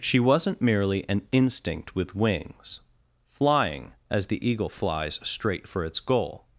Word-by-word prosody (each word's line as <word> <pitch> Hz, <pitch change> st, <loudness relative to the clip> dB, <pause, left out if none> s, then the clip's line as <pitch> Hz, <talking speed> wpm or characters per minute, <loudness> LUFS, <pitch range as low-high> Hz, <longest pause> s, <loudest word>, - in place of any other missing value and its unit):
She 130 Hz, -, +4 dB
wasn't 145 Hz, +10 st, +3 dB
merely 100 Hz, -5 st, +2 dB
an 100 Hz, +1 st, -1 dB
instinct 125 Hz, -10 st, +1 dB
with 95 Hz, +1 st, -4 dB
wings, 105 Hz, -5 st, -2 dB, 0.5 s
flying 140 Hz, -, +1 dB, 0.2 s
as 100 Hz, -1 st, 0 dB
the -, -, -4 dB
eagle 115 Hz, -3 st, 0 dB
flies 80 Hz, -6 st, -3 dB
straight -, -, -1 dB
for -, -, -4 dB
its 80 Hz, 0 st, -1 dB
goal. -, -, -1 dB
100 Hz, 145 wpm, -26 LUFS, 90-130 Hz, 0.5 s, She